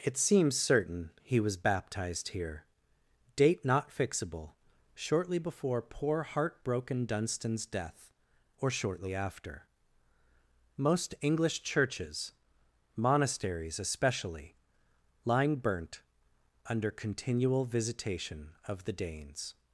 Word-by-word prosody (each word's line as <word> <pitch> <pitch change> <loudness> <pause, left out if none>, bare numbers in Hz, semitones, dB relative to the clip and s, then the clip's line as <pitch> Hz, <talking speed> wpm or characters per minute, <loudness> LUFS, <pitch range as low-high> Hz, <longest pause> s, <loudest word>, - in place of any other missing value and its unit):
It 140 -2 -1
seems 150 -3 +7
certain 85 -11 +3
he 125 -3 +2
was 105 -3 0
baptized 90 -2 -1
here; 80 -4 -7 0.7
date 145 +6 +6
not 140 +3 +3
fixable; 85 - -3 0.4
shortly 175 +3 +1
before 140 -8 -2
poor 150 +7 -2
heart 150 +3 -2
broken 125 0 -1
Dunstan's 115 0 -2
death, 95 -7 -8 0.5
or 135 - +2
shortly 95 -6 -3
after; 95 -1 -7 1.1
most 165 +5 +2
English 160 +2 +2
churches, 75 0 0 0.6
monasteries 110 - +2
especially, 80 -3 -1 0.7
lying 135 +5 +4
burnt, 95 -10 -3 0.7
under 110 -2 0
continual 125 +5 0
visitation 110 -10 -3
of 95 -3 -7
the - - -3
Danes. 75 -4 -8
115 Hz, 100 wpm, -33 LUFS, 90-140 Hz, 1.1 s, seems